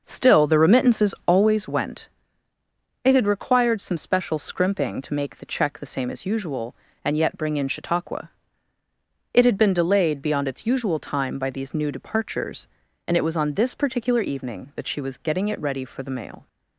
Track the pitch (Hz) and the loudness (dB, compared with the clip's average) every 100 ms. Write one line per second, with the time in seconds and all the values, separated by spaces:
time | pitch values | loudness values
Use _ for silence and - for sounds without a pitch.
0 | - - 254 180 151 156 160 233 254 226 | -14 2 6 6 6 4 6 6 6 2
1 | 208 - - 185 214 214 175 139 85 - | 0 0 2 4 4 0 -2 -4 -4 -8
2 | - _ _ _ _ _ _ _ _ _ | -18 _ _ _ _ _ _ _ _ _
3 | 262 262 202 202 - 247 240 226 - 170 | 2 4 2 -2 2 2 2 0 -2 -6
4 | - 185 - 156 - - 190 196 127 113 | 0 -2 0 -6 -6 -2 0 0 -2 -4
5 | - 147 143 - - - 151 - - - | -4 -4 -4 -8 -12 -2 -2 -2 -10 -6
6 | 123 123 180 220 185 135 117 _ _ _ | -6 -6 -4 -4 -2 -4 -6 _ _ _
7 | 147 151 156 - 156 151 139 - - 175 | -2 0 0 0 -4 -2 -2 -6 -4 -4
8 | - - - _ _ _ _ _ _ _ | -4 -10 -10 _ _ _ _ _ _ _
9 | _ _ _ 240 240 196 208 175 170 202 | _ _ _ 4 4 4 2 4 2 2
10 | 170 143 147 143 139 - 220 254 220 156 | 2 0 0 0 -2 -4 -2 -2 0 -2
11 | - 143 131 135 135 135 135 156 147 139 | -2 -4 -2 -4 -6 -6 -6 -2 -2 -4
12 | - 220 - - - - - _ _ _ | -4 -4 -2 -6 -6 -8 -18 _ _ _
13 | - 175 156 156 151 147 254 - 269 254 | 0 2 2 0 -2 0 -2 0 -2 0
14 | - 240 - 139 127 98 139 - - - | 0 0 -2 -4 -6 -8 -10 -10 -6 -6
15 | 135 131 - 165 208 208 147 135 131 - | -6 -6 -4 -2 -2 -2 -4 -4 -6 -8
16 | 135 127 98 - _ _ _ | -8 -6 -8 -14 _ _ _